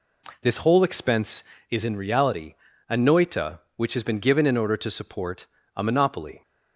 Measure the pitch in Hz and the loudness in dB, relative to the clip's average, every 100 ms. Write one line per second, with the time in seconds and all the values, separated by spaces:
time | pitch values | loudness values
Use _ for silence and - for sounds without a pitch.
0 | _ _ - - 123 - 160 180 185 - | _ _ -20 -2 -2 2 4 4 4 0
1 | - 113 107 - - - _ 113 113 101 | 0 0 0 -6 -10 -20 _ -4 -4 -4
2 | 98 120 139 90 78 _ _ _ _ 117 | -2 0 0 -2 -10 _ _ _ _ 0
3 | 123 170 175 - 80 82 _ - 117 127 | 4 4 2 -2 -4 -8 _ -6 -4 -4
4 | 113 107 110 139 147 120 107 107 113 - | -4 0 2 4 2 0 0 -2 -4 -8
5 | 107 - 90 92 - _ _ - 104 127 | -8 -8 -8 -8 -16 _ _ -6 -2 0
6 | 139 - 76 73 _ _ _ | 0 -2 -12 -16 _ _ _